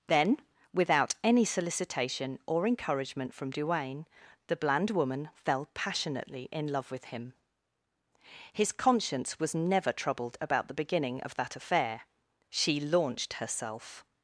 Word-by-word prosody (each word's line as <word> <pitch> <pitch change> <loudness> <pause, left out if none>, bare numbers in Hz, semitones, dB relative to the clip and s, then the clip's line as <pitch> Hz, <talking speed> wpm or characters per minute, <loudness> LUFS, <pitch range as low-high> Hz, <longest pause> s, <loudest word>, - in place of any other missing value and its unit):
Then, 205 - +6 0.4
without 180 -1 +5
any 230 +1 +7
solicitation 135 -8 -1
or 165 +6 +2
encouragement 135 - -1
from 135 -2 -7
Duane, 150 0 -2 0.4
the 170 - +1
Bland 155 +6 +2
woman 145 -5 0
fell 135 +2 -1
passionately 140 -8 -3
in 155 -1 -3
love 135 -3 -3
with 130 -1 -8
him. 120 0 -10 1.2
His 210 -3 +2
conscience 195 - +2
was 160 0 0
never 180 +3 +2
troubled 120 -4 -3
about 155 -2 +1
the - - -10
beginning 150 -5 -1
of - - -8
that - - -4
affair. 110 0 +1 0.5
She 150 -3 +3
launched 150 -2 +1
herself. - - -6
150 Hz, 130 wpm, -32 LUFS, 130-175 Hz, 1.2 s, any